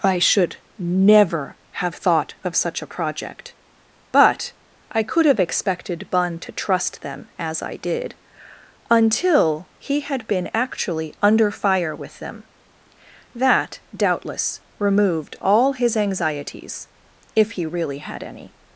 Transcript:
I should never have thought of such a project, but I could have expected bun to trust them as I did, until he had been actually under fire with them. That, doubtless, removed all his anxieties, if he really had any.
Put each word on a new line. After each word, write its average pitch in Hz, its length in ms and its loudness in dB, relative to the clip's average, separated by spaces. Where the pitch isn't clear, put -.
I 185 160 2
should 175 380 2
never 180 800 4
have 175 240 -4
thought 165 420 0
of 175 100 -4
such - 280 -2
a 147 40 -10
project, - 680 -8
but 220 400 4
I 226 120 0
could 311 220 0
have 269 140 4
expected 180 720 -2
bun 175 300 0
to - 120 -12
trust - 480 -2
them - 280 -10
as 160 240 -4
I - 140 -6
did, 165 380 -4
until 226 760 2
he 285 220 -2
had 269 260 -6
been 180 260 -2
actually 160 720 -4
under 214 280 4
fire 185 440 -2
with 147 240 -12
them. - 260 -10
That, 226 460 0
doubtless, 180 680 -2
removed 196 640 2
all 233 320 4
his 240 240 0
anxieties, 180 920 -4
if 214 180 4
he 170 120 -2
really 156 340 -4
had - 240 -10
any. - 340 -14